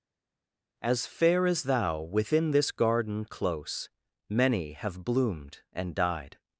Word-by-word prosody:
As 120 +1 +2
fair 180 +2 +3
as 175 -4 +3
thou 115 - 0
within 110 - +1
this 145 0 +4
garden 110 -2 0
close, 85 -7 -3 0.4
Many 110 - +1
have 90 +2 -7
bloomed 110 - -1
and 90 -1 -6
died." 85 -7 -2
110 Hz, 120 wpm, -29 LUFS, 90-130 Hz, 0.4 s, this